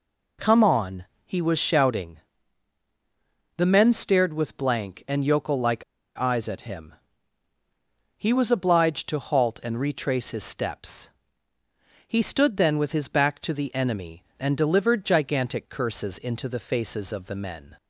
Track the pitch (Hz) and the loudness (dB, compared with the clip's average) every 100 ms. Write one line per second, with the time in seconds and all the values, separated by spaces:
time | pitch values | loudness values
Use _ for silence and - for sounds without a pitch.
0 | _ _ _ _ - 233 214 123 95 95 | _ _ _ _ 2 6 6 4 0 -8
1 | - _ _ 180 165 160 - 156 135 110 | -12 _ _ -2 0 0 2 4 4 0
2 | 85 82 _ _ _ _ _ _ _ _ | -8 -16 _ _ _ _ _ _ _ _
3 | _ _ _ _ _ - 180 190 226 233 | _ _ _ _ _ -2 4 6 6 2
4 | - 185 185 151 156 - 131 117 101 - | 2 2 2 0 -4 -2 -2 0 -4 -10
5 | - 143 139 147 - 139 120 120 - _ | -4 -2 2 0 0 0 0 -2 -8 _
6 | _ - 127 123 110 95 113 90 80 - | _ -4 0 0 -2 -8 -8 -12 -12 -20
7 | _ _ _ _ _ _ _ _ _ _ | _ _ _ _ _ _ _ _ _ _
8 | _ _ 214 247 226 226 185 170 165 156 | _ _ 0 2 2 2 4 4 4 0
9 | - 147 - 143 120 - 120 117 143 - | -4 -6 0 2 2 -2 -6 -4 -4 -4
10 | - 131 - 110 - - 98 - - - | -2 -2 -4 -8 -8 -6 -6 -6 -16 -16
11 | - _ _ _ _ _ _ _ _ _ | -18 _ _ _ _ _ _ _ _ _
12 | _ 226 - - 285 196 165 151 147 156 | _ -2 0 2 2 4 2 2 0 -2
13 | 139 151 143 - - 147 143 131 127 104 | -2 0 0 0 -6 -4 -4 -2 -2 -2
14 | 85 82 _ _ 139 143 151 185 202 226 | -8 -16 _ _ -2 0 2 2 2 0
15 | - 170 143 143 123 117 _ - 120 - | 2 0 2 -2 -2 -6 _ -6 -4 -4
16 | 101 92 123 117 123 117 - 123 110 110 | -8 -6 -6 -6 -6 -8 -2 -4 -2 -6
17 | 98 101 90 98 98 82 71 76 | -6 -8 -8 -8 -8 -10 -16 -20